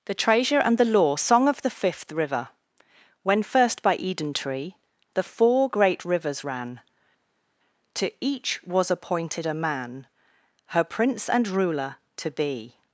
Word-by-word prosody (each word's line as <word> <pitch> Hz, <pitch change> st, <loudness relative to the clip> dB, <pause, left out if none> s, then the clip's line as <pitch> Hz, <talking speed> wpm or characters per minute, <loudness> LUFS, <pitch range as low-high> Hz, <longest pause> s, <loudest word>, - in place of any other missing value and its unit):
THE 200 Hz, -, -4 dB
TREASURE 240 Hz, +8 st, +4 dB
AND 235 Hz, -3 st, +3 dB
THE 240 Hz, -2 st, +5 dB
LAW 150 Hz, -9 st, +4 dB
SONG 240 Hz, -, +5 dB
OF 285 Hz, -, -1 dB
THE 260 Hz, -, 0 dB
FIFTH 180 Hz, -6 st, -4 dB
RIVER 150 Hz, -6 st, -3 dB, 0.7 s
When 200 Hz, +2 st, +3 dB
first 245 Hz, +1 st, +2 dB
by 195 Hz, -4 st, +4 dB
Eden 170 Hz, -6 st, -5 dB
Tree 140 Hz, +5 st, -5 dB, 0.4 s
The 185 Hz, -, 0 dB
Four 245 Hz, +6 st, +3 dB
Great 200 Hz, -7 st, +2 dB
Rivers 160 Hz, -6 st, -2 dB
ran, 125 Hz, -3 st, -7 dB, 1.2 s
To -, -, -1 dB
each 270 Hz, -1 st, -2 dB
was 185 Hz, 0 st, 0 dB
appointed 165 Hz, -2 st, -3 dB
a 155 Hz, -, -1 dB
Man 135 Hz, -5 st, -5 dB, 0.6 s
Her 170 Hz, -1 st, +1 dB
Prince 225 Hz, +4 st, -1 dB
and 240 Hz, -1 st, +2 dB
Ruler 165 Hz, -9 st, -2 dB, 0.2 s
to 160 Hz, -, -6 dB
be. 130 Hz, -6 st, -5 dB
180 Hz, 150 wpm, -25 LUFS, 145-225 Hz, 1.2 s, THE